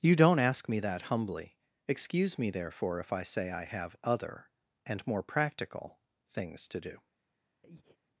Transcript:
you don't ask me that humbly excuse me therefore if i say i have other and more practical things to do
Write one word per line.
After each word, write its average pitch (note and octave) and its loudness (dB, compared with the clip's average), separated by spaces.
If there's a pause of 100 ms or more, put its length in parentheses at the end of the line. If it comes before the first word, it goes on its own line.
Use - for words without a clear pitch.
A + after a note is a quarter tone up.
you E3+ 8
don't D#3+ 8
ask B2+ 2
me A2 0
that G2 -4
humbly G2 -4 (300)
excuse F#3+ 0
me A#2 0
therefore F2 -4
if F2 -6
i F#2+ -2
say F#2 -2
i F2 -6
have F2 -8
other - -2 (340)
and G#2 -6
more G#2 0
practical - -6 (260)
things E2 -10
to F2+ -6
do - -12 (1200)